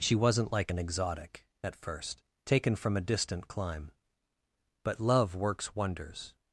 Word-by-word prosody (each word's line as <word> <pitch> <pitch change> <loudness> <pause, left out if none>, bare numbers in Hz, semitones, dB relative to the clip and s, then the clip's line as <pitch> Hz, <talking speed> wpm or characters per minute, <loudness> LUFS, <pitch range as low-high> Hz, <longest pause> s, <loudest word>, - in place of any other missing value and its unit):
She 95 +7 +5
wasn't 115 0 +4
like 100 -4 +1
an 90 -1 -2
exotic 85 -1 -3
at - - -5
first, - - -7 0.2
taken 130 -5 +4
from 100 0 0
a - - +2
distant 95 -1 -1
clime; 80 -7 -5 0.9
but - - -2
love 115 -5 +5
works 100 +1 -2
wonders. 95 -5 -5
100 Hz, 145 wpm, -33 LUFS, 90-110 Hz, 0.9 s, She